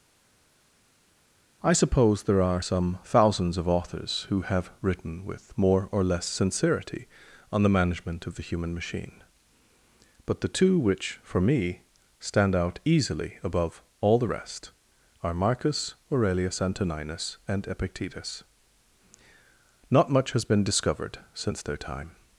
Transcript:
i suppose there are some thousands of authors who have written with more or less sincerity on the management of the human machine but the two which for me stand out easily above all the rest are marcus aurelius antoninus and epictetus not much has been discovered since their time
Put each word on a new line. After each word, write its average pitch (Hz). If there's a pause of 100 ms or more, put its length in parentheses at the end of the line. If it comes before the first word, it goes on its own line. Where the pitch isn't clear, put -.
(1600)
i 165
suppose 117
there 98
are 90
some 90
thousands 98
of 85
authors -
who 98
have 90 (100)
written 90
with -
more 95
or 98
less 90
sincerity - (420)
on 104
the 101
management 87
of 87
the -
human 85
machine - (1040)
but 107
the 98
two 190
which 104
for -
me 101 (340)
stand 98
out 87
easily 113
above 85 (180)
all 107
the 120
rest - (520)
are 85
marcus 120 (160)
aurelius 92
antoninus 82 (100)
and 98
epictetus - (1500)
not 143
much 131
has 120
been 104
discovered - (140)
since -
their 73
time 76 (220)